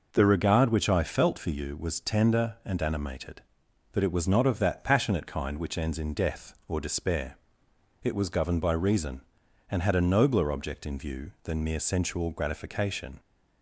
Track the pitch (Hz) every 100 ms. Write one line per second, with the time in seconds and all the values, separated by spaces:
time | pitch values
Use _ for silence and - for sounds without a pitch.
0 | _ - 101 98 101 107 131 110 - 90
1 | 80 - 170 - 90 71 69 76 82 -
2 | - 107 113 113 113 - - 90 78 78
3 | 71 65 - - _ _ _ _ _ 107
4 | 92 87 85 101 127 101 95 - - 135
5 | - 90 - - 69 76 82 - 82 78
6 | 76 76 87 - - - - 78 73 -
7 | 95 80 65 - _ _ _ _ _ _
8 | 127 101 95 90 78 85 85 82 95 107
9 | 76 65 _ _ _ _ _ 98 92 90
10 | 90 98 139 113 73 69 73 67 76 71
11 | 73 65 78 - - 80 78 78 - 92
12 | 87 87 85 80 76 76 - - 101 -
13 | 67 67 _ _ _ _